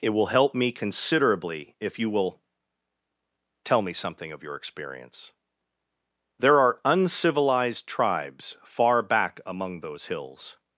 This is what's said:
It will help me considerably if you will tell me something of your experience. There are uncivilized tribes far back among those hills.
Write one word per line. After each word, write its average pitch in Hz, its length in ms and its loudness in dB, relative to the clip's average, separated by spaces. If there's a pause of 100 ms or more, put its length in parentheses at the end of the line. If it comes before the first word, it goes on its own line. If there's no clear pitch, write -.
It 120 80 0
will 107 180 2
help 127 280 2
me 123 160 0
considerably 98 1080 -2
if 104 200 -8
you 113 100 -2
will 98 300 -2 (1200)
tell 120 180 2
me 92 120 -6
something 82 380 -10
of 73 100 -14
your 73 140 -10
experience. 65 760 -14 (1080)
There 143 200 6
are 123 240 4
uncivilized 143 1000 2
tribes 78 800 -2
far 120 400 2
back 98 420 0
among 92 360 -6
those 80 260 -10
hills. 69 540 -10 (180)